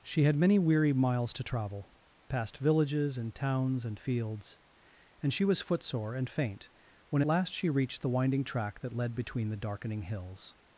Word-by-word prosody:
She 155 Hz, -, +2 dB
had 150 Hz, +1 st, +6 dB
many 180 Hz, +7 st, +6 dB
weary 155 Hz, -5 st, +5 dB
miles 125 Hz, -2 st, +2 dB
to 130 Hz, -, -5 dB
travel, 100 Hz, -6 st, -6 dB, 0.3 s
past 130 Hz, +1 st, -3 dB
villages 145 Hz, -2 st, +2 dB
and 115 Hz, -2 st, -6 dB
towns 130 Hz, -2 st, 0 dB
and 105 Hz, -3 st, -6 dB
fields, 110 Hz, -5 st, -4 dB, 0.6 s
and 140 Hz, -, +1 dB
she 195 Hz, -, +2 dB
was 195 Hz, -3 st, +3 dB
footsore 125 Hz, -9 st, -3 dB
and 130 Hz, -1 st, -2 dB
faint 120 Hz, -10 st, -4 dB, 0.4 s
when 145 Hz, -, +3 dB
last 175 Hz, +4 st, +2 dB
she 175 Hz, -, 0 dB
reached 135 Hz, -3 st, 0 dB
the 135 Hz, -, -1 dB
winding 130 Hz, +2 st, +2 dB
track 110 Hz, -6 st, -4 dB
that 125 Hz, -3 st, -7 dB
led 120 Hz, -1 st, -2 dB
between 115 Hz, -2 st, -4 dB
the 110 Hz, -, -4 dB
darkening 105 Hz, 0 st, -6 dB
hills. 95 Hz, -3 st, -9 dB
130 Hz, 180 wpm, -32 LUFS, 110-145 Hz, 0.6 s, had